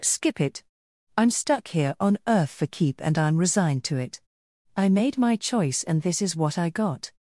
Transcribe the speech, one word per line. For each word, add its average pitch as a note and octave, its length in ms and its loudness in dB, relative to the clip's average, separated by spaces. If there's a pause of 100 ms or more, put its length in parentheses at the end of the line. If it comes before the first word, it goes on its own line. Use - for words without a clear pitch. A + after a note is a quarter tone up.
Skip - 380 0
it. C#3 220 -2 (540)
I'm A#3 120 4
stuck - 380 0
here C#3+ 320 0
on G3+ 260 2
Earth G3 240 2
for - 160 -4
keep, - 380 -2
and D#3 140 0
I'm D#3 180 2
resigned E3 500 0
to C3+ 120 -2
it. B2+ 240 -8 (540)
I G3 120 2
made A3 300 2
my A#3 180 2
choice, F#3 480 -2
and D#3+ 180 0
this F3+ 200 -2
is F3 140 -2
what D#3 220 -2
I E3+ 120 -2
got." F#3+ 420 -4 (160)